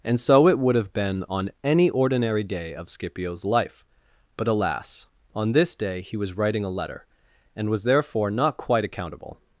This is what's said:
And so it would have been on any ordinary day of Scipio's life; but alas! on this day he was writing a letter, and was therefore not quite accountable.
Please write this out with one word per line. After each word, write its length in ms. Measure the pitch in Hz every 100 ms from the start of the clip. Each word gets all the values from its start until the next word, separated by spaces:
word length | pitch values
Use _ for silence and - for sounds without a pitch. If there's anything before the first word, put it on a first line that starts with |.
And 160 | - 120
so 280 | - 139 165
it 100 | 135
would 180 | 127
have 180 | 120 101
been 300 | 107 98 95 -
on 220 | 95 95 _
any 260 | 139 160 175
ordinary 540 | 127 131 131 113 107
day 300 | 101 92 82
of 160 | 76 85
Scipio's 560 | - 87 - 90 87
life; 380 | 98 117 - _ _ _ _ _ _ -
but 100 | 113
alas! 600 | 107 90 65 - - - _ _
on 160 | 104 110
this 240 | 135 175
day 260 | - 101 92
he 160 | 92 107
was 200 | 101 92
writing 260 | 107 107
a 60 | 98
letter, 360 | 92 78 - _ _ _ _ _
and 140 | - 107
was 140 | 107
therefore 480 | 110 139 143 113 104
not 260 | 107 151 -
quite 260 | - 117
accountable. 540 | 101 - 85 87 73 - _ _